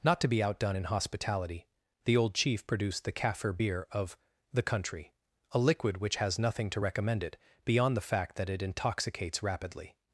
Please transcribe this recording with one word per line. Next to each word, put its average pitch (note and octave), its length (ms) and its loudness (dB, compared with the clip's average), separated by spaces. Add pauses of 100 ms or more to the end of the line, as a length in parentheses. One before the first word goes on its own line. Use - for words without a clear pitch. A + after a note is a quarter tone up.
Not E3+ 180 4
to D3+ 60 4
be A#2 140 4
outdone G2+ 360 0
in F#2+ 100 -2
hospitality, F#2 800 -2 (380)
the A#2+ 100 6
old A2+ 180 4
chief - 320 0
produced G2+ 380 -2
the G#2+ 80 -4
kaffir G#2 460 -2
beer F#2 360 -2
of G2 260 -4 (360)
the A#2+ 100 2
country, F#2 500 -4 (380)
a B2 80 2
liquid A#2+ 380 4
which G2+ 200 -2
has G2+ 220 0
nothing A2+ 320 0
to G#2 100 -2
recommend G2+ 440 0
it E2 140 -6 (280)
beyond A#2+ 320 4
the G2+ 40 0
fact - 360 -2
that F#2+ 120 -2
it F#2+ 140 -2
intoxicates - 800 -4
rapidly. F2+ 520 -6 (180)